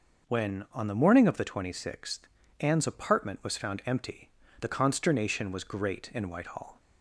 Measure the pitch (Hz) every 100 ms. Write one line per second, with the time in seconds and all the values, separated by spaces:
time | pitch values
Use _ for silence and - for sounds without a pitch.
0 | _ _ _ 120 107 98 - 127 107 101
1 | 160 269 214 - - 104 92 - - -
2 | - - - _ _ _ 147 160 127 -
3 | - 104 98 95 101 - 107 98 - 127
4 | - - - _ - - 113 - 135 135
5 | - 135 107 - 101 92 - 101 101 92
6 | - 123 95 87 - - - - _ _